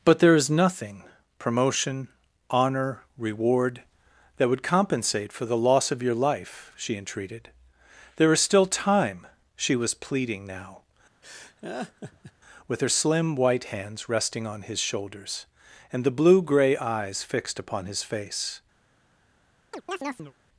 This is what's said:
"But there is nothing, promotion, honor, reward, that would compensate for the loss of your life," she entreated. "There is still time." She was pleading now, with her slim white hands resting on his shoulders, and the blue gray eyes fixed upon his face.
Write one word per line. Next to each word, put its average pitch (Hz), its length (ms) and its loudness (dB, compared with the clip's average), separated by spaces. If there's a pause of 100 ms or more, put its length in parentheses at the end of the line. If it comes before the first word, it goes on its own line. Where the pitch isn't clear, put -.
"But 160 140 6
there 170 160 8
is 147 160 4
nothing, 151 540 0 (340)
promotion, 131 720 -2 (400)
honor, 131 540 0 (140)
reward, 120 680 0 (540)
that 131 100 2
would 131 160 -2
compensate 139 720 0
for - 120 -6
the 117 120 0
loss 127 340 4
of 127 100 -4
your 120 140 0
life," 120 640 -4
she - 180 -6
entreated. 101 540 -12 (640)
"There 160 160 6
is 156 80 4
still 196 260 6
time." 175 640 0 (300)
She - 180 0
was 117 180 0
pleading 117 540 -6
now, 95 360 -14 (1800)
with - 140 -2
her 131 80 0
slim 160 460 0
white 127 300 2
hands 104 420 -10
resting 113 380 -2
on 104 160 -10
his 98 180 -8
shoulders, 101 680 -8 (440)
and 127 120 -4
the 135 80 2
blue 170 320 6
gray 143 340 2
eyes 107 460 -6
fixed - 340 -6
upon 95 300 -8
his 98 160 -8
face. - 580 -8 (2000)